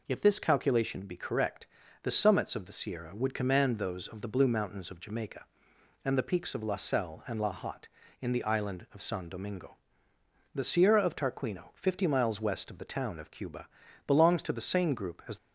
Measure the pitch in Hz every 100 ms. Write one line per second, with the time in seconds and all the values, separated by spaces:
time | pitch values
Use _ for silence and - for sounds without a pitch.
0 | - 127 208 202 - 139 139 120 113 -
1 | 98 - - 123 - - - _ - -
2 | 123 - 208 180 95 117 90 - 104 85
3 | 82 101 131 - 127 135 135 107 98 90
4 | - 110 113 127 131 113 101 98 90 85
5 | - 113 110 - - _ _ _ _ _
6 | 135 131 - 180 - 117 107 101 - 120
7 | 87 78 - 110 107 - 101 - - _
8 | - _ 123 123 107 110 104 92 95 -
9 | - 98 87 90 101 98 - - _ _
10 | _ _ _ _ _ 139 127 175 190 214
11 | 180 - 131 - 117 92 - _ - -
12 | 156 135 117 101 107 95 - 87 - 143
13 | 123 82 80 - 90 76 - _ - -
14 | - 143 165 175 - 117 - 180 175 135
15 | 95 80 - 107 _